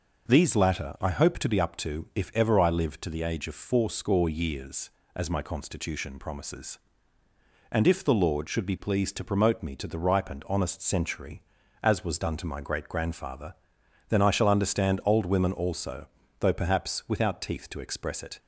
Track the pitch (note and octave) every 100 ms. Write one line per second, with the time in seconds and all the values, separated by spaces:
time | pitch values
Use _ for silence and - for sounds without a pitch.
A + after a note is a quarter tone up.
0 | _ _ - C3+ E3+ G#2+ F#2 F2 D2+ -
1 | F#2 E2+ E3 F3 C3 G2+ F2 - E2 D#2
2 | - - F2+ A2+ A2+ G#2 E2+ E2+ D#2+ C#2+
3 | F2+ D#2+ E2 E2 D#2 - - B2 A2 -
4 | - F#2 E2+ D#2 E2 C#2 C2+ - - _
5 | _ - E2 D#2+ - D2+ - D2 - D2+
6 | - C2+ D#2 C#2+ - C2+ C2 - _ _
7 | _ _ _ _ _ _ _ A2+ A#2 F#3
8 | - A2+ F2 D2 D2+ - F#2+ F#2 - G2
9 | G2 - F#2 G2 A2 A2+ D2+ C2+ E2 E2
10 | F2 G2 - C#2 - G2 F2+ - - F#2
11 | D#2 - C#2 - _ _ _ _ - G#2+
12 | F2 D#2 E2 D#2 F2 C#2+ C#2+ D2+ - E2+
13 | E2 D#2 C#2 C2+ D2 - _ _ _ _
14 | _ G#2+ G2+ - G#2 G2+ G2+ - G2 G2
15 | G2+ A2 F#2 F#2+ F2+ F2 F2+ E2 - C2+
16 | D2 _ _ _ G2 F2 E2+ F#2+ - -
17 | - A2 A2 - - F2 - D2 C2 -
18 | D#2+ - - -